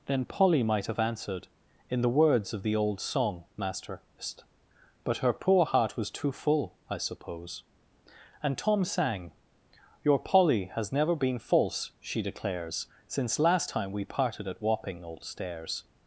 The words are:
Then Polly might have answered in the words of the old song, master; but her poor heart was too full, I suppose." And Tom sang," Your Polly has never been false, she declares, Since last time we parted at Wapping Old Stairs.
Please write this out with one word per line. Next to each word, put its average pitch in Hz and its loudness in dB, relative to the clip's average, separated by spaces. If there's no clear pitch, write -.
Then 131 0
Polly 175 4
might 107 2
have 107 -2
answered 110 -2
in 123 0
the 120 4
words 131 4
of 98 -6
the 107 2
old 107 0
song, 104 -2
master; 95 -6
but - 0
her 123 2
poor 185 4
heart 123 2
was 113 -2
too - -2
full, 147 -2
I 95 -4
suppose." - -8
And 139 -2
Tom 202 0
sang," 107 -2
Your 143 4
Polly 139 4
has 110 -4
never 156 2
been 127 0
false, - 0
she - -4
declares, 90 -6
Since 127 -4
last 170 2
time 98 -4
we 101 -2
parted 117 -4
at 92 -6
Wapping 104 -2
Old 82 -10
Stairs. 85 -8